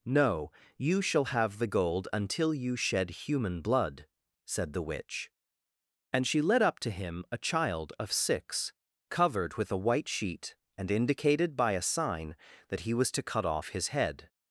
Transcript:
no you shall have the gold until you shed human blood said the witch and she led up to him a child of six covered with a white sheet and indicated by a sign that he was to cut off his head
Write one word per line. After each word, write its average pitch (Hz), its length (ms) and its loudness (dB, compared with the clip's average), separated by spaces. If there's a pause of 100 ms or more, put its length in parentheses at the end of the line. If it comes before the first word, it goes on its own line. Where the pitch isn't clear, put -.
no 113 480 2 (260)
you 175 240 2
shall 147 240 2
have 110 340 0
the 117 80 2
gold 92 440 2
until 131 420 0
you 123 220 -2
shed 95 360 0
human 101 500 -2
blood 85 460 0 (380)
said 80 280 -2
the 90 80 -2
witch - 500 -6 (800)
and 131 140 2
she 151 160 2
led 220 220 4
up 180 160 2
to 123 100 -4
him 90 420 -6
a 120 60 -4
child 98 640 -2
of 110 120 -4
six - 640 -2 (360)
covered 110 480 0
with 107 140 -2
a 101 60 0
white 117 300 0
sheet - 480 -6 (220)
and 95 120 -4
indicated 143 680 2
by 120 180 2
a 92 80 0
sign 82 540 -2 (340)
that 95 120 -4
he 113 120 -2
was 120 180 2
to - 100 -4
cut 107 240 -2
off 78 240 0
his - 200 -4
head 113 420 -2 (180)